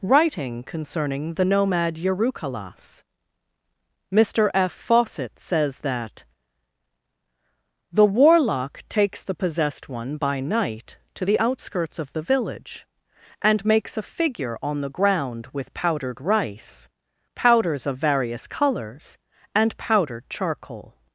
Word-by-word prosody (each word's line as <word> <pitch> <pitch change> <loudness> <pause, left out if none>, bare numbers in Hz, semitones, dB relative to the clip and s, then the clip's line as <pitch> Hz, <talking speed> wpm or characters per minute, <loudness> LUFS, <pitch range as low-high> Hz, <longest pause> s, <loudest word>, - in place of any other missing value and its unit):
Writing 190 - +3
concerning 150 +1 -4
the 185 +1 +2
nomad 185 -3 +2
Yerukalas, 190 +9 -4 1.1
Mister 215 +1 +4
F. 185 -1 +2
Fawcett 235 -1 0
says 150 -6 -1
that 120 -6 -5 1.7
"the 210 0 +7
warlock 230 - +4
takes 205 -2 +1
the 190 - -5
possessed 160 -6 -2
one 125 +3 -6
by 140 -2 -1
night 135 - -3 0.2
to 185 - -4
the 205 +3 +2
outskirts 215 -9 -2
of 150 -4 -6
the 155 - -4
village, 260 +10 -2 0.6
and 215 -1 +4
makes 220 0 +2
a 215 - -2
figure 160 - -3
on 145 0 -3
the 140 -1 -5
ground 140 - 0
with 140 -2 -7
powdered 150 -8 -2
rice, 110 - -2 0.4
powders 225 - +4
of 140 -2 -1
various 135 -5 -1
colours, 155 - -2 0.4
and 220 +1 +3
powdered 150 - 0
charcoal. - - -6
165 Hz, 115 wpm, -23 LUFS, 135-215 Hz, 1.7 s, the